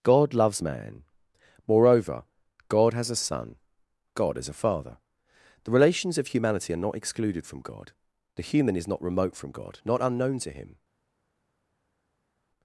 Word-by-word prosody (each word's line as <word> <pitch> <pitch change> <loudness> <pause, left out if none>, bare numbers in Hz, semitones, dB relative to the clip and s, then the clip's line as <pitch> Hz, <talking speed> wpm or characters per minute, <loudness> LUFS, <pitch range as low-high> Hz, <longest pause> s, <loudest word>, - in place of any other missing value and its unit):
God 135 +2 +6
loves 110 -5 +2
man; 70 -4 -8 0.6
moreover 115 +1 +5 0.5
God 110 +2 +5
has 120 0 -3
a 115 - -4
Son; - - -4 0.6
God - - -2
is 65 - -8
a 75 - -11
father; 60 -3 -3 0.7
the 110 - -9
relations 160 +7 +4
of 140 -2 -1
humanity 110 -10 -2
are 85 - -5
not 105 +2 -3
excluded 105 -5 -4
from 70 - -15
God; - - -17 0.4
the - - -9
human 150 -9 +1
is 85 -2 -6
not - - -4
remote 90 +1 -2
from 70 -2 -13
God, - - -15
not 120 +3 0
unknown 130 +1 -1
to - - -7
him. - - -19
110 Hz, 150 wpm, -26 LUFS, 90-125 Hz, 0.7 s, God